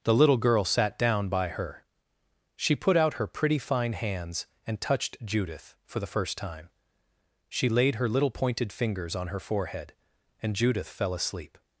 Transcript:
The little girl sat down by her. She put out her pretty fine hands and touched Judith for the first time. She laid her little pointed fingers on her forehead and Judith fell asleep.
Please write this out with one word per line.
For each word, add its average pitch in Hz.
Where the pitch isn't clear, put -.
The 113
little 139
girl 113
sat 107
down 107
by 92
her. 80
She -
put 180
out 160
her 110
pretty 151
fine 120
hands 90
and 110
touched -
Judith 92
for -
the 98
first -
time. 80
She -
laid 123
her 117
little 131
pointed 123
fingers 95
on 90
her 95
forehead 90
and 110
Judith 110
fell 92
asleep. 85